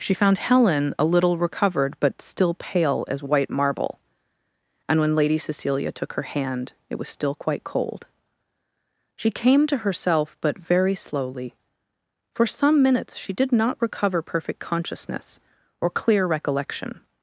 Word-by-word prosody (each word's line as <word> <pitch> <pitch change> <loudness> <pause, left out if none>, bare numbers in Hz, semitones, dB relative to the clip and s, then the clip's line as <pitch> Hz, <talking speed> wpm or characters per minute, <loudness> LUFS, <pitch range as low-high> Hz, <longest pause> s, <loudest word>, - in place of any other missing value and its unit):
She 195 - +1
found 195 +1 +4
Helen 185 - +4
a - - +2
little 175 +2 +4
recovered, 170 -4 0
but 145 - 0
still 180 -3 0
pale 170 -4 0
as 140 - -3
white 140 -1 +1
marble; 140 0 -1 0.9
and 160 - +3
when 155 0 +3
Lady 155 0 +3
Cecilia 145 -3 -3
took - - -7
her - - -2
hand, 130 -3 -4 0.2
it - - -5
was - - -7
still 140 -1 -3
quite - - -4
cold. - - -4 1.1
She 225 - +1
came 260 +7 +4
to 280 -5 -1
herself 165 -6 0
but 150 -2 -1
very 185 +2 +2
slowly. 130 -7 -6 0.8
For 235 - +3
some 290 +4 +4
minutes 265 -2 +2
she 195 - -6
did 260 +7 0
not 230 0 +3
recover 200 -6 0
perfect 165 0 -5
consciousness, 170 0 -5 0.4
or - - +2
clear 205 -5 +2
recollection. 145 -4 -3
170 Hz, 150 wpm, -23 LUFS, 145-200 Hz, 1.1 s, found